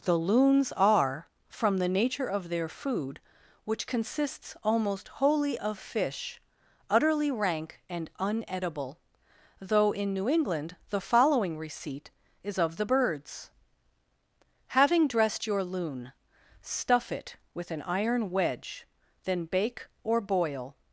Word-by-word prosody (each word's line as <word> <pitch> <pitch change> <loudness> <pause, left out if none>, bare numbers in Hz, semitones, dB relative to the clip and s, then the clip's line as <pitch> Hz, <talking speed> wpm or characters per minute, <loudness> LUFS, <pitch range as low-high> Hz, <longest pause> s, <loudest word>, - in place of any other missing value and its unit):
The 175 -3 +3
Loons 265 +10 +5
are, 165 -8 +3 0.2
from 205 -4 0
the 180 -1 +1
nature 245 +8 +1
of 195 -5 -3
their 170 -1 -1
food, 155 - -4 0.5
which 220 +1 -2
consists 265 +4 -3
almost 215 -2 -1
wholly 290 +1 +2
of 210 0 -3
fish, - - -4 0.5
utterly 300 -1 +4
rank 180 - -2
and 170 -3 -6
unedible, 185 - -3 0.6
though 210 +2 +3
in 200 -1 -2
New 195 +2 -2
England 180 - 0
the 200 -1 -1
following 235 - +4
receipt 150 -2 -9 0.3
is 200 0 -6
of 165 -2 +1
the 210 - 0
birds: 210 - -1 1.2
Having 285 +4 +5
dressed 220 -4 +2
your 200 -3 0
Loon, 155 -9 -6 0.5
stuff 245 -1 +1
it - - -7 0.2
with 175 0 -8
an 160 -3 -5
iron 205 +4 0
wedge, 195 - -2 0.4
then 185 -2 -1
bake 190 +8 -2
or 230 +1 +1
boil. 150 - -2
200 Hz, 125 wpm, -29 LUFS, 170-245 Hz, 1.2 s, Loons